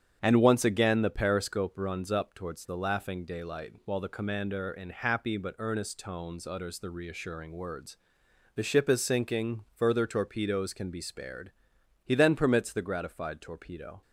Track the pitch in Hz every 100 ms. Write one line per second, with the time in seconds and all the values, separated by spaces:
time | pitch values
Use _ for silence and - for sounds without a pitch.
0 | _ _ 110 117 123 123 117 101 113 110
1 | 104 - 101 101 - 104 95 - 95 92
2 | 92 104 - - 90 80 - 90 95 101
3 | - 92 87 87 85 80 65 55 - 98
4 | 95 - 101 101 101 98 95 - 92 -
5 | 120 117 117 107 92 - 113 110 101 -
6 | - 87 85 85 80 92 87 - 95 87
7 | 85 80 92 82 80 85 90 76 69 -
8 | _ _ _ _ _ - 110 143 139 127
9 | - 123 117 117 113 113 - - 117 117
10 | 113 110 101 113 104 98 95 - 95 87
11 | - - 69 64 82 _ _ _ _ _
12 | - 127 156 151 147 120 - 110 92 92
13 | 82 - 80 80 - 82 - 85 69 98
14 | _